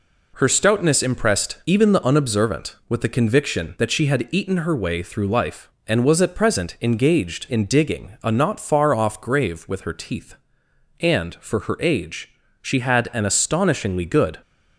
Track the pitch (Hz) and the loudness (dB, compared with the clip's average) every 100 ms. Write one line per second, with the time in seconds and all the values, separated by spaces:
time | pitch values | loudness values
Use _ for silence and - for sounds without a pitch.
0 | _ _ _ - 135 - 190 208 170 135 | _ _ _ 0 0 4 2 2 2 2
1 | 127 120 117 101 - - - 202 214 190 | 0 0 0 0 -2 -6 0 4 4 4
2 | 123 147 131 104 110 76 - - _ 117 | 4 2 2 0 0 -2 -10 -18 _ -2
3 | 113 - 113 131 - - 82 - 117 - | 0 0 2 2 2 -4 -6 -4 -2 0
4 | 143 139 - 180 196 185 165 147 90 85 | 0 0 0 -4 -2 -2 0 -2 -2 -4
5 | 87 - 101 117 78 - - _ - 113 | -6 -4 0 0 -2 -8 -20 _ -2 2
6 | 131 160 180 - 220 101 85 - 117 110 | 4 4 2 2 0 0 -6 -4 -2 2
7 | 139 165 87 - - 117 101 139 151 78 | 2 2 -2 -10 -4 -2 2 2 2 -4
8 | - 104 110 110 160 214 - 147 151 113 | -10 -6 -2 0 0 -2 0 2 2 2
9 | 110 - - 139 110 82 - 95 87 82 | 0 -4 -2 -2 -2 -6 -8 -6 -6 -10
10 | - 92 - - _ _ _ _ _ _ | -8 -10 -10 -20 _ _ _ _ _ _
11 | 170 131 85 - - 110 - - 160 127 | 0 0 -2 -12 -6 -4 -4 -2 -2 -2
12 | 82 - - _ _ _ - 135 127 123 | -4 -14 -16 _ _ _ -4 -2 2 0
13 | - 117 101 - - 156 190 135 101 90 | 0 -2 0 0 0 0 0 0 -2 -4
14 | 82 147 110 78 _ _ _ | 0 0 0 -4 _ _ _